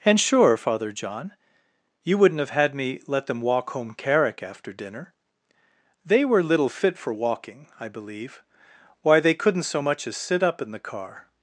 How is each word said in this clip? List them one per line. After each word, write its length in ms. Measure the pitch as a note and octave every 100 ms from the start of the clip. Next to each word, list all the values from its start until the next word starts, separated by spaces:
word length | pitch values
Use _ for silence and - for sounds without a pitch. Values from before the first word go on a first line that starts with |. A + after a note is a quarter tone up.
"And 160 | G#3+ G#3
sure, 380 | - C4 F3 A2+
Father 340 | - A2 A2
John, 420 | G#2 G2+ G#2+ F3+ _ _ _ _ _ _ _
you 140 | E3 G3
wouldn't 220 | F#3+ D#3
have 100 | C#3
had 220 | D3 D3
me 260 | C#3 C3 C3+ -
let 200 | C#3 C3+
them 140 | A#2+
walk 300 | A#2+ B2 -
home 220 | C3 A#2
Carrick 480 | A2 C3+ D3+ C3 -
after 320 | F#2 G2 -
dinner?" 400 | G2+ G2+ A2 F3 _ _ _ _ _ _ _ _ _
"They 200 | D#3+ A3+
were 180 | C#4 G#3+
little 260 | D#3+ D#3+ C3
fit 280 | - F#3+ -
for 160 | -
walking, 540 | G#2+ A#2 A2+ - A2+ D#3 _
I 80 | A2+
believe; 540 | A2 G#2 G#2 B2 - _ _ _ _ _ _
why 180 | D#3 D#3
they 140 | D#3+
couldn't 300 | E3 G#3+ F3+
so 180 | D#3 D3+
much 280 | C#3+ C#3+ A#2+
as 100 | -
sit 260 | - F3+
up 180 | F3+ -
in 100 | A2+
the 80 | G#2+
car. 500 | - G#2+ F#2+ A2 _ _